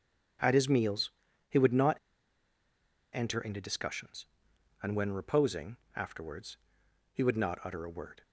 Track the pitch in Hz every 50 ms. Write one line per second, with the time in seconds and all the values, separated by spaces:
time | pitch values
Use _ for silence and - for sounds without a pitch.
0 | _ _ _ _ _ _ _ - - 127 127 139 131 135 143 123 113 104 101 104
1 | - - _ _ _ _ _ _ _ _ - 143 131 123 117 127 135 147 156 -
2 | _ _ _ _ _ _ _ _ _ _ _ _ _ _ _ _ _ _ _ _
3 | _ _ - 127 117 113 - 113 - 110 101 101 92 107 - - - - - -
4 | - - - - - _ _ _ _ _ _ _ _ _ _ _ - 101 104 104
5 | 104 101 98 95 90 - - 151 147 120 87 82 73 95 123 _ _ _ _ -
6 | 98 - - - 82 78 73 85 - - - _ _ _ _ _ _ _ _ _
7 | _ _ _ - 131 123 113 110 107 90 87 - - 92 87 82 82 85 85 85
8 | - 80 - - _ _